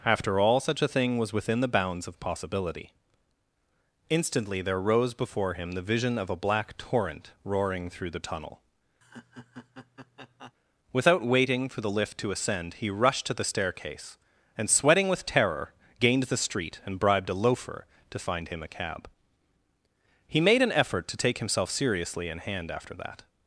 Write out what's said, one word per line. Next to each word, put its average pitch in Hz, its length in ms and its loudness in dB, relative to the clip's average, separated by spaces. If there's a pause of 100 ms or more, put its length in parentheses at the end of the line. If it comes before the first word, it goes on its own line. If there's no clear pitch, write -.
After 104 360 2
all 113 200 6
such 147 220 -2
a 147 60 2
thing 123 320 0
was 107 140 -2
within 113 280 0
the 131 60 0
bounds 92 400 0
of 90 120 -14
possibility. 90 720 -4 (1160)
Instantly 110 520 0
there 95 200 0
rose 117 320 4
before 98 400 -2
him 87 200 -6
the 92 80 -4
vision 117 360 0
of 98 120 -4
a 95 60 0
black 104 420 0
torrent 92 540 -4 (140)
roaring 98 440 -2
through 87 200 -8
the 85 100 -8
tunnel. - 420 -8 (2250)
Without 127 320 6
waiting 131 440 4
for - 120 -8
the 104 100 -2
lift 104 280 -2
to 101 140 -4
ascend 87 420 -4
he 107 160 -4
rushed 117 360 2
to 123 80 -4
the 104 100 -4
staircase, - 720 -6 (420)
and 110 100 -4
sweating 185 400 6
with 180 160 -2
terror 85 480 0 (280)
gained 123 240 6
the 127 120 -2
street - 480 -6
and 95 140 -6
bribed 98 300 4
a 95 60 -2
loafer 120 520 -2 (240)
to 104 80 -8
find 85 300 -4
him 82 140 -8
a 78 60 -12
cab. - 400 -10 (1160)
He 156 140 2
made 226 220 6
an 233 100 2
effort 107 360 2
to - 100 -10
take 123 200 0
himself 101 300 -2
seriously 87 600 -2
in 80 100 -6
hand 87 320 -8
after - 240 -10
that. - 300 -12 (220)